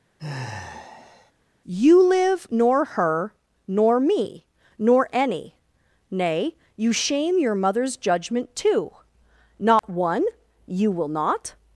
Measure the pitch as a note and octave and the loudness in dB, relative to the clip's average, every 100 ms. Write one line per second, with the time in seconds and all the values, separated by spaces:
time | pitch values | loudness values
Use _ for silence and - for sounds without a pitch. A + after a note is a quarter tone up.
0 | _ _ D3+ C3+ A#2 G2+ F2 - - - | _ _ -12 -10 -12 -12 -16 -18 -20 -20
1 | - - _ _ _ _ - F3+ C4+ F4 | -20 -20 _ _ _ _ -12 2 6 6
2 | F#4 F#4 F#4 F#4 - A3+ A#3 C4 D#4 - | 6 4 2 -2 -2 0 2 2 -2 -2
3 | E3+ D#3+ G#3 _ _ _ - F#3+ A3 A#3+ | -2 -2 -6 _ _ _ -6 2 2 4
4 | C#4 G4+ G3+ F#3 _ _ _ - G#3+ B3+ | 2 0 -2 -8 _ _ _ -2 2 2
5 | B3+ A#3+ C4+ D#3+ - _ _ _ _ _ | 2 -2 -2 -4 -10 _ _ _ _ _
6 | _ F#3 F3+ D#3+ C#4 _ _ - A3+ A3 | _ -2 -2 0 -4 _ _ -4 -2 0
7 | - C#4+ D#4+ F#4 B3+ G3+ F#3+ G#3 C4 - | -2 -2 0 0 0 0 0 0 -4 -4
8 | G3 F3+ E3+ A#3+ B3 - G#4+ D4 E3 - | -2 -2 -2 -6 -6 -2 0 0 -2 -14
9 | _ _ _ _ _ _ G3+ A3+ - F3 | _ _ _ _ _ _ 2 2 0 -4
10 | F3 F#3 G4+ - _ _ - F#3 G#3+ F3 | -2 0 -4 -6 _ _ -10 -2 -2 -2
11 | D3+ D#3 D#3+ G4 - - _ | -4 -2 -2 -4 -8 -20 _